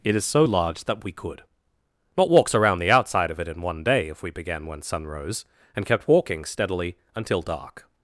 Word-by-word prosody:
It 105 Hz, 0 st, +2 dB
is 105 Hz, -, 0 dB
so 150 Hz, +2 st, +5 dB
large 85 Hz, -, +1 dB
that -, -, -4 dB
we -, -, -8 dB
could -, -, -12 dB, 0.8 s
not 185 Hz, -2 st, +5 dB
walks 170 Hz, -, +6 dB
around 105 Hz, -5 st, +4 dB
the 85 Hz, +7 st, +2 dB
outside 110 Hz, -9 st, +4 dB
of 85 Hz, -, -10 dB
it 85 Hz, -, -5 dB
in 85 Hz, +1 st, -10 dB
one 85 Hz, -2 st, -6 dB
day, 80 Hz, -, +2 dB
if 75 Hz, -, -14 dB
we 90 Hz, -, -7 dB
began 80 Hz, -2 st, -8 dB
when 75 Hz, -2 st, -12 dB
sun 80 Hz, +1 st, -6 dB
rose 75 Hz, -1 st, -8 dB, 0.3 s
and -, -, -5 dB
kept -, -, +1 dB
walking 80 Hz, -, +3 dB
steadily 90 Hz, +1 st, -4 dB, 0.2 s
until 115 Hz, -1 st, -2 dB
dark. -, -, -10 dB
85 Hz, 215 wpm, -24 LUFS, 80-105 Hz, 0.8 s, walks